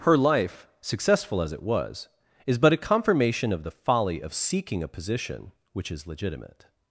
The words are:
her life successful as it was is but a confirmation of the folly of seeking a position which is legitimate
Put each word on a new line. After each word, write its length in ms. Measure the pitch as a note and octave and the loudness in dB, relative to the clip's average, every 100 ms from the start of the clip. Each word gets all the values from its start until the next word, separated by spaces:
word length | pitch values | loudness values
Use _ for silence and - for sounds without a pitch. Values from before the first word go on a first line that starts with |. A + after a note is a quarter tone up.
her 160 | - D#3 | 6 6
life 480 | C#3 C#3+ F2+ - - _ | 6 2 0 -6 -20 _
successful 600 | - A2 - G3+ - F#2+ | -8 -2 2 2 2 -2
as 100 | D#2+ | -2
it 80 | D2+ | -4
was 460 | G2+ A2 A1 - - _ _ _ - | -2 -2 -2 -8 -18 _ _ _ -2
is 100 | A#2+ | 4
but 160 | D3+ | 4
a 40 | D#3+ | 4
confirmation 760 | - G#3+ A3+ E3+ A#2 A#2 A#2 | 2 2 4 4 4 2 -2
of 80 | F2 | -2
the 80 | D#2+ | -6
folly 500 | - - A#2+ G2 E2 | -6 0 2 0 -4
of 140 | D#2 | -8
seeking 480 | - - F#3+ F#3 F2+ | -6 -2 -4 -4 -6
a 60 | D#2 | -6
position 640 | - E2+ A#2+ - A1+ F#2+ _ _ | -8 -6 -6 -6 -10 -14 _ _
which 180 | G2 - | -10 -8
is 160 | D#2+ E2 | -10 -10
legitimate 580 | D#2 G2 C#2 G1+ _ - _ _ | -8 -6 -6 -14 _ -20 _ _